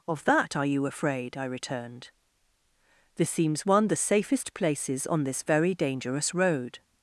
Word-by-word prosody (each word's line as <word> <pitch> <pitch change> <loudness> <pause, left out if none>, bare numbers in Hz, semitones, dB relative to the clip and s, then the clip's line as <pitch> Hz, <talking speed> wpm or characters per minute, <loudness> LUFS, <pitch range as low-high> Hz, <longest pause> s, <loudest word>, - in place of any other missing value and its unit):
"Of 165 -4 -4
that - - +4
are 140 -1 0
you 140 0 0
afraid?" 135 -3 -4
I 135 - -5
returned. 125 -1 -8 1.0
"This 170 - +1
seems 155 -3 0
one 200 +2 +5
the 165 - +1
safest 210 - +1
places 145 -6 -1
on 165 -3 0
this 135 -1 -3
very 160 +4 +2
dangerous 135 -3 -2
road." 165 -9 0
145 Hz, 155 wpm, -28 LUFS, 135-170 Hz, 1.0 s, one